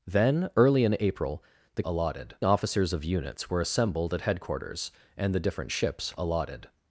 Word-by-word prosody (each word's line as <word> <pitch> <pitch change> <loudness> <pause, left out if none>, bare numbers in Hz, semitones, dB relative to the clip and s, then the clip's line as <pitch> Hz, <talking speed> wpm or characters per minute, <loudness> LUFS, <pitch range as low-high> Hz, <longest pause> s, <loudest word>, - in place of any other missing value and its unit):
Then, 130 - +3
early 130 +2 +7
in 105 -2 +4
April, 100 -2 -2 0.3
the - - -2
allotted 85 -3 -3
officers 100 -1 +3
of 80 -4 -3
units 90 +1 -3
were 90 -1 +1
assembled 85 -4 +1
at 90 - -3
Headquarters - - -3 0.2
and 100 -1 -1
the 95 - +1
different - - -3
ships - - -1
allotted. 85 -2 -3
95 Hz, 155 wpm, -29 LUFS, 85-105 Hz, 0.3 s, early